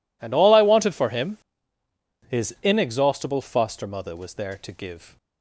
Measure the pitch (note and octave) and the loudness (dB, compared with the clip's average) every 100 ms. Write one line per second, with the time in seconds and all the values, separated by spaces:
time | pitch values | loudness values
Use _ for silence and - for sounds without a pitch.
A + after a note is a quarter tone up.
0 | _ _ A#2 C3 G3+ A3 G#3 A3 G#3 - | _ _ -4 4 6 6 6 4 2 -2
1 | A#2+ A#2 D#3 G#3+ _ _ _ _ _ _ | -4 -2 -6 -8 _ _ _ _ _ _
2 | _ _ _ B2 G#2+ - G3+ G#3+ D3+ A2+ | _ _ _ -4 -4 -4 0 0 0 0
3 | C#3+ C3+ C#3 C#3 - B2+ A2 - G#2 G2 | 0 0 -6 -6 -2 -2 -2 -4 -10 -10
4 | F#2 E2+ F2+ - G2 G2 - F#2+ F#2+ E2+ | -10 -12 -12 -10 -10 -10 -14 -12 -14 -14
5 | - _ _ _ | -20 _ _ _